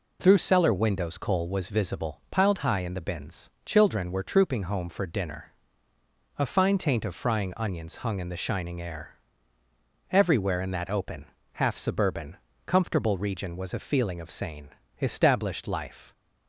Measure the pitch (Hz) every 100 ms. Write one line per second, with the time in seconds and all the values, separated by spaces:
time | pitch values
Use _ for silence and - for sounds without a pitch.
0 | _ _ 180 202 - 180 165 92 110 92
1 | 85 - - 92 87 95 87 104 98 -
2 | 80 - _ - 196 196 131 101 90 90
3 | 80 82 76 - - _ - 208 208 110
4 | 90 92 - 190 190 117 87 98 87 -
5 | 92 101 82 - - _ _ _ _ _
6 | _ _ _ - 139 - 190 196 156 120
7 | 98 - 127 110 98 98 110 87 82 -
8 | 120 98 87 87 - 98 87 87 87 78
9 | 76 _ _ _ _ _ _ _ _ _
10 | _ 185 180 123 95 90 95 92 87 101
11 | - 73 71 _ _ - 131 - - 92
12 | 98 85 73 - _ _ - 185 180 156
13 | 107 95 101 98 92 85 92 117 - 135
14 | 107 87 82 - 90 76 71 - _ _
15 | 127 - 151 120 101 - - 85 73 -
16 | - _ _ _